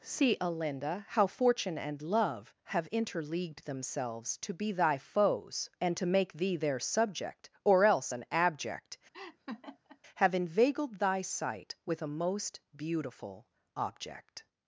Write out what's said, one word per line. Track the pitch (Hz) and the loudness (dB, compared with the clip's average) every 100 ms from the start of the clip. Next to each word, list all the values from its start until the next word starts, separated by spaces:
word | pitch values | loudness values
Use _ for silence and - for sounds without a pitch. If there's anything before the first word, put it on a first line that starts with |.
See, | - - 269 - | -12 2 2 4
Alinda, | 180 165 156 139 143 190 202 | 0 -2 -4 -2 -4 -6 -2
how | - 196 | 2 2
Fortune | - 247 240 185 156 | 4 2 2 -2 -4
and | 139 143 | -6 -6
Love | 151 214 185 113 104 _ | -2 0 0 -2 -12 _
have | - 190 165 | -4 -4 -2
interleagued | 226 226 175 151 175 175 151 | -4 -2 -4 -4 -4 -4 -8
themselves | - 135 131 147 123 113 117 - | -8 -8 -6 -4 -4 -6 -8 -8
to | - | -8
be | 175 214 | -4 -4
thy | 180 165 135 | 2 2 2
foes, | - 208 202 113 - - - _ | -2 2 4 2 -4 -10 -10 _
and | 180 | -2
to | 170 180 | 0 2
make | 190 180 | 2 0
thee | 151 190 | -2 -2
their | 170 151 131 | 0 0 -2
subject, | - - 226 165 98 - - _ | -2 0 0 -2 -8 -10 -20 _
or | - 185 | 4 8
else | 208 160 - | 8 4 0
an | 123 - | -8 -2
abject, | 165 175 147 113 85 _ - _ 370 381 _ - 220 - - _ - - - | 2 2 2 -6 -6 _ -20 _ -18 -18 _ -14 -12 -14 -20 _ -20 -20 2
have | 190 185 | 4 4
inveigled | 180 165 262 285 294 196 | 0 4 4 4 -6 -2
thy | 196 190 | 0 0
sight | 190 - 143 107 - - | -4 -4 -4 -6 -12 -14
with | - 165 | -6 -4
a | 147 | -4
most | 151 175 208 - - _ 143 | -2 -2 -2 -6 -12 _ -10
beautiful | 156 165 135 - 104 95 _ _ _ - | -4 -4 -4 -8 -12 -12 _ _ _ -4
object. | 107 - - 71 _ - _ _ | -4 -4 -14 -14 _ -20 _ _